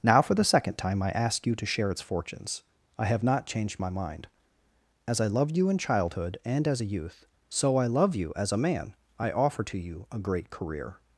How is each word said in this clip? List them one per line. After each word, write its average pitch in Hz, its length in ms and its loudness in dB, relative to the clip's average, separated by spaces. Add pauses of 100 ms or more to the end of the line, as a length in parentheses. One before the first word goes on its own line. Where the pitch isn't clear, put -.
Now 120 180 10
for 202 120 2
the 202 100 4
second - 340 2
time 98 260 0
I 95 80 0
ask - 340 -2
you 117 100 2
to 110 100 -6
share 101 260 0
its 87 100 -4
fortunes. - 640 -6 (340)
I 110 80 0
have 107 180 0
not 131 220 2
changed 107 340 -4
my 92 100 -2
mind. 90 380 -6 (800)
As 117 140 0
I 110 60 2
loved 139 300 0
you 185 120 2
in 196 80 2
childhood 90 680 0
and 143 240 0
as 135 140 -2
a 113 60 -4
youth, 92 400 -6 (240)
so 135 280 2
I 123 100 2
love 156 280 2
you 85 200 -2
as 101 160 -2
a 101 60 0
man. 120 380 -2 (220)
I 113 140 -2
offer 127 320 0
to 101 160 -6
you 87 340 -8
a 117 60 -6
great 95 320 -2
career. 78 480 -6 (180)